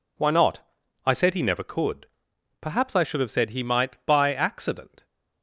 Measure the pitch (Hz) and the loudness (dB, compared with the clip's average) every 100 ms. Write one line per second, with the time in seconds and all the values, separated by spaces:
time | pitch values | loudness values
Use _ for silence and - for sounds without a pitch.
0 | _ _ 147 165 127 - _ _ _ _ | _ _ 0 4 2 0 _ _ _ _
1 | - 131 180 185 117 90 - - 143 71 | -2 2 0 2 0 0 -4 -2 -2 -4
2 | - _ _ _ _ _ 156 180 262 180 | -14 _ _ _ _ _ -6 -4 0 0
3 | 165 143 123 - 110 127 120 123 131 - | 0 -2 -2 0 -2 -4 -2 0 0 -4
4 | - 147 143 131 175 - - - - _ | 2 2 2 0 -4 -4 -6 -6 -12 _
5 | _ _ _ _ | _ _ _ _